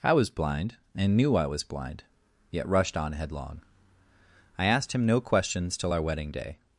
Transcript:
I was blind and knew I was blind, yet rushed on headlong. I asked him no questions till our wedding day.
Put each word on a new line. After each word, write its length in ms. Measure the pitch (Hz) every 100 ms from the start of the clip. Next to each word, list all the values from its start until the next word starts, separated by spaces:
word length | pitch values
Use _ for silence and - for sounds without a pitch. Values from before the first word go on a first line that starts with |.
I 100 | 139
was 180 | 160 107
blind 460 | - 76 73 104 - _
and 200 | - 98
knew 200 | 104 143
I 100 | 101
was 180 | 71 73
blind, 400 | - 71 64 - _ _ _ _ _
yet 180 | 85 69
rushed 300 | 95 92 -
on 160 | 78
headlong. 480 | 76 78 73 67 73 _ _ _ _ _ _ _ - _ -
I 80 |
asked 280 | - 139 -
him 120 | 127
no 160 | 113 120
questions 560 | - 98 - 92 87 -
till 160 | 90
our 100 | 85
wedding 300 | 80 78 76
day. 260 | 67 57 76 _